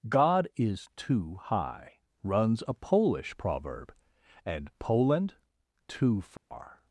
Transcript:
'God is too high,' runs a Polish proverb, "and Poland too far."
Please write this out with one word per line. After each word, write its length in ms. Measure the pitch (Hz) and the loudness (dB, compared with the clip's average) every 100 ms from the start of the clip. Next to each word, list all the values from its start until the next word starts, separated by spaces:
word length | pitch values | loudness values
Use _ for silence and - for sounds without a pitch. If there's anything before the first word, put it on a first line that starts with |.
| 110 | 2
'God 400 | 135 151 185 175 | 4 6 4 0
is 340 | - 113 95 - | 0 0 0 -8
too 440 | - - 123 80 95 | -14 0 0 0 -10
high,' 520 | - 107 69 - - _ _ _ | -2 -2 -2 -8 -16 _ _ _
runs 400 | 98 98 110 113 - | 0 2 4 2 -2
a 40 | |
Polish 640 | 127 - 196 214 69 - | -8 0 2 4 0 -6
proverb, 600 | - 95 71 69 62 - - _ _ _ - | -6 -4 -4 -6 -10 -14 -20 _ _ _ -12
"and 240 | - 80 71 _ | -8 -8 -8 _
Poland 600 | - 117 131 151 196 - _ _ _ _ - | 0 2 4 2 0 -8 _ _ _ _ -18
too 340 | - 127 104 | 0 2 2
far." 640 | - - _ 117 - - _ | -4 -18 _ -16 -16 -20 _